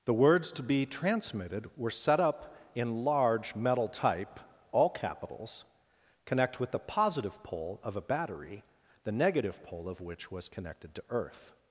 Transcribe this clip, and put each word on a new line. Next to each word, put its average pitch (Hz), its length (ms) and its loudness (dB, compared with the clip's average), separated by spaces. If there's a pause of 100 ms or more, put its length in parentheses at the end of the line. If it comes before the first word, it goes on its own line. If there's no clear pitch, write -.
The 123 80 2
words 156 400 6
to 135 100 -8
be 135 240 2
transmitted 110 880 -4
were 117 140 -2
set 151 280 4
up - 360 0 (180)
in 117 300 -2
large 123 520 2
metal 120 320 2
type, 98 520 -2 (320)
all 151 180 6
capitals, - 760 -8 (600)
connect 127 340 0
with 127 120 -2
the - 80 -2
positive 156 640 -2
pole 87 400 -8
of 104 120 -6
a 98 60 -4
battery, 101 640 -6 (400)
the 107 80 -2
negative 131 520 0
pole 85 240 -10
of 92 140 -8
which 87 300 -12
was 90 180 -8
connected 80 460 -12
to - 140 -12
earth. - 440 -6 (160)